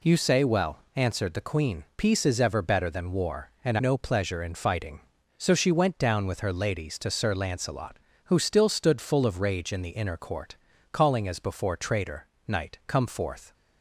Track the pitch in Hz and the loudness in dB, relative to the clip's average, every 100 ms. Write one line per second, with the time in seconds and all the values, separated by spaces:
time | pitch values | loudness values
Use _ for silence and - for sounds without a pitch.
0 | 165 170 - 131 139 107 82 - _ - | 4 4 4 4 4 2 0 -6 _ 0
1 | 123 - 95 - - 151 143 82 - - | 0 0 -4 -4 -2 -2 0 -4 -10 -2
2 | 214 220 156 117 117 110 80 95 87 87 | 2 4 2 4 2 2 2 0 0 -4
3 | 87 95 85 69 - _ 127 107 127 135 | -4 -2 -2 -4 -12 _ -2 0 2 0
4 | - 113 92 85 85 87 110 87 80 73 | 0 -2 0 -4 -6 -2 -2 -2 -6 -14
5 | _ _ _ _ - 175 185 165 185 - | _ _ _ _ 2 4 4 4 2 2
6 | 123 107 98 90 104 90 104 85 78 - | 0 2 0 -2 -4 -2 -2 -4 -8 -8
7 | 107 - 113 95 95 90 - 69 71 - | -6 -2 0 0 -4 -4 -8 -8 -12 -16
8 | _ _ _ 175 - 208 214 - 165 135 | _ _ _ 2 4 4 4 2 2 2
9 | - 143 123 87 101 92 85 95 87 104 | 2 2 2 0 -2 -2 -4 -6 -6 -4
10 | 101 82 - 82 - - _ _ _ - | -4 -6 -8 -8 -10 -20 _ _ _ 2
11 | 151 127 98 85 98 - 98 85 - 110 | 4 4 -2 -4 -6 -2 -4 -2 -2 -2
12 | 87 73 - _ - 95 78 - - 139 | -2 -8 -16 _ -4 -4 -4 -14 -2 -2
13 | 120 - 78 67 - _ _ _ | 0 -4 -6 -6 -18 _ _ _